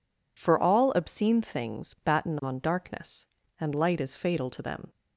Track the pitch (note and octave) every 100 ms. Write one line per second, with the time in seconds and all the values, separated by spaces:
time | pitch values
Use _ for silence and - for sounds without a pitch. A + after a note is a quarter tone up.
0 | _ _ _ - - D#3+ F3 G#3+ C4+ F3+
1 | E3 - G#3+ A#3 - C#3+ A#2 G#2+ - -
2 | - D#3 - D3+ C3+ C3 D#3+ F3+ - -
3 | - - - _ _ _ D#3 C#3+ E3+ E3+
4 | C3 - F3 E3+ B2+ - - C#2+ - _
5 | _